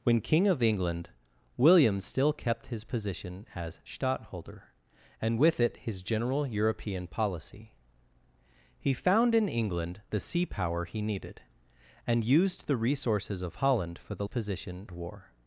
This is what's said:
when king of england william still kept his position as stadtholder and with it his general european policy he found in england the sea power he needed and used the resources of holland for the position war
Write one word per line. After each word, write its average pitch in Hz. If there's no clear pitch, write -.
when 117
king 165
of 147
england 90
william 135
still 139
kept -
his 113
position 98
as 85
stadtholder 104
and 113
with 151
it 120
his 98
general 123
european 104
policy 104
he 139
found 220
in 214
england 92
the 101
sea 175
power 87
he 107
needed 104
and 117
used 160
the 135
resources 110
of 87
holland 101
for -
the 101
position 98
war 87